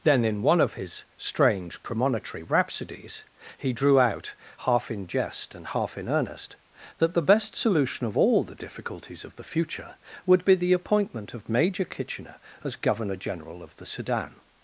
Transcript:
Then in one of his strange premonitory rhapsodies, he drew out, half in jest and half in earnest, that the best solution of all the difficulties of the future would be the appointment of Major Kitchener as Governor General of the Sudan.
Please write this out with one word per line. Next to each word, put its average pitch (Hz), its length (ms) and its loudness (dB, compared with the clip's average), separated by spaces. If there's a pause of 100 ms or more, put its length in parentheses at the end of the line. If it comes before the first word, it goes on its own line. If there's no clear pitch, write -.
Then 135 220 6
in 107 160 0
one 156 180 4
of 135 140 4
his 95 320 -10 (100)
strange 98 680 0
premonitory 113 580 -2
rhapsodies, 98 840 -4 (320)
he 135 140 -2
drew 135 280 4
out, 110 340 2 (260)
half 123 300 2
in 101 180 -6
jest - 460 -4
and 85 140 -12
half 110 300 -4
in 95 100 -6
earnest, 127 480 -4 (420)
that 165 160 2
the 170 80 2
best 196 340 4
solution 151 500 2
of 104 100 -2
all 190 280 4
the 98 120 -10
difficulties - 680 -10
of - 100 -16
the - 80 -12
future - 540 -4 (280)
would 180 200 4
be 190 80 6
the 180 180 2
appointment 180 600 0
of 110 160 -10
Major 175 340 2
Kitchener - 560 -8 (240)
as 135 140 -6
Governor 107 400 0
General 87 440 -8
of 80 140 -18
the 92 100 -14
Sudan. 104 500 -4 (280)